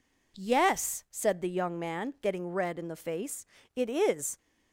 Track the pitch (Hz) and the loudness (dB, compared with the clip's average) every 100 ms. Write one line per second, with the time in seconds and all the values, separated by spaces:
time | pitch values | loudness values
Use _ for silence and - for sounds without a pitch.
0 | _ _ _ - 196 254 370 233 - - | _ _ _ -12 2 6 6 4 -2 -6
1 | _ - 214 180 180 180 180 170 170 165 | _ 0 0 2 -2 0 0 -2 -4 -2
2 | 247 277 208 180 175 185 180 175 165 160 | -4 -2 -2 -2 -4 0 0 -2 -8 -8
3 | - 165 147 - - - _ - 233 277 | -4 -4 -4 -8 -14 -20 _ -2 0 4
4 | 403 160 143 - _ _ _ | 2 2 -4 -8 _ _ _